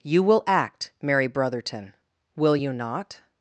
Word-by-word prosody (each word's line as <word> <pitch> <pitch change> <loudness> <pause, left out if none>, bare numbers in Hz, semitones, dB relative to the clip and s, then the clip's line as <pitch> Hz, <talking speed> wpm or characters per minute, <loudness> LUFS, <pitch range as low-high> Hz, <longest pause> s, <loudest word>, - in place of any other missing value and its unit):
You 170 +5 +3
will 220 +3 +5
act, 190 -3 0
Mary 140 -2 +2
Brotherton, 120 -6 -4 0.4
will 150 -1 +4
you 140 -1 -2
not?" 125 +10 -8
140 Hz, 140 wpm, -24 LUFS, 125-170 Hz, 0.4 s, will